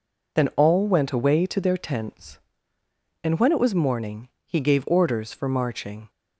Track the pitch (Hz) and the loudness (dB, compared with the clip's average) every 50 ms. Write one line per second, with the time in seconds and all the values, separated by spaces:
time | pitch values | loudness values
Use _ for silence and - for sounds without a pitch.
0 | _ _ _ _ _ _ _ 165 143 - _ - 147 160 170 190 202 208 196 160 | _ _ _ _ _ _ _ 0 0 2 _ 2 4 4 4 2 2 2 2 0
1 | 139 135 - 120 120 139 147 160 180 185 - 190 170 185 180 180 - - 147 113 | 0 0 -2 0 2 2 2 2 0 0 -2 -2 0 0 -2 -2 -4 -4 -4 -4
2 | 110 107 _ _ - - - _ _ _ _ _ _ _ _ _ _ _ _ _ | -4 -6 _ _ -20 -20 -20 _ _ _ _ _ _ _ _ _ _ _ _ _
3 | _ _ _ _ - 160 165 160 226 285 339 - 240 247 202 180 151 135 123 117 | _ _ _ _ -2 -2 0 2 2 2 4 2 2 2 2 2 0 0 0 -2
4 | 113 104 104 107 120 _ _ _ _ _ - 160 131 147 143 139 131 - 170 185 | -4 -6 -8 -10 -14 _ _ _ _ _ -4 -2 2 2 2 2 2 2 2 2
5 | 180 143 123 110 110 - - _ 147 135 131 131 123 123 117 - - 104 104 107 | 2 2 0 -4 -4 -8 -10 _ -4 -2 -2 -2 -2 -4 -6 -8 -10 -10 -12 -12
6 | 110 - _ _ _ _ _ | -16 -20 _ _ _ _ _